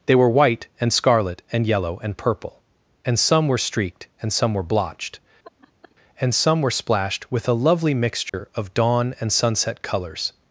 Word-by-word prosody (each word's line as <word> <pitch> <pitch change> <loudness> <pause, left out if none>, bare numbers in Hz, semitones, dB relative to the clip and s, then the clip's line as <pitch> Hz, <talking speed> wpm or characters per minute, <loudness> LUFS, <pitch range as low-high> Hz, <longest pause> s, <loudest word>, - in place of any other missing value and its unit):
They 135 - +6
were 125 -1 +6
white 125 -2 +3
and 120 -1 0
scarlet 110 -7 +3
and 115 -1 0
yellow 95 -4 -1
and 105 -4 -7
purple; - - -4 0.4
and 120 -3 +1
some 160 +3 +4
were 130 -3 +1
streaked 95 -5 -3
and 110 -2 -4
some 115 -3 +1
were 95 - -2
blotched, 95 -2 -3 1.0
and 125 -2 0
some 160 +6 +3
were 130 - +1
splashed 100 -4 -2
with 120 -1 -3
a 125 - +3
lovely 155 +5 +2
mixture 115 -5 -3
of 100 -5 -7
dawn 120 +2 +1
and 110 -1 -3
sunset 115 +1 +1
colours. 90 -5 -4
115 Hz, 170 wpm, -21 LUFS, 100-125 Hz, 1.0 s, They